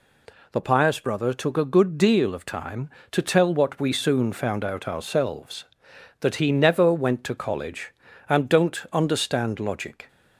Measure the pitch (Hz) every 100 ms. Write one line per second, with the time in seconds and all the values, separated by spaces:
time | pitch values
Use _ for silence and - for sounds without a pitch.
0 | _ _ - _ _ 117 - 131 156 -
1 | 123 104 120 127 147 143 143 180 190 151
2 | 202 220 113 90 - 87 73 107 143 -
3 | - - - 185 180 151 139 - 139 127
4 | - 135 117 101 120 104 101 95 - 82
5 | - 156 120 76 - - - _ _ -
6 | - _ 135 - 151 139 156 170 170 170
7 | 131 123 - 123 - 78 76 - - _
8 | - - - 147 127 165 170 - - 160
9 | 156 156 - 127 117 101 104 95 - -
10 | - _ _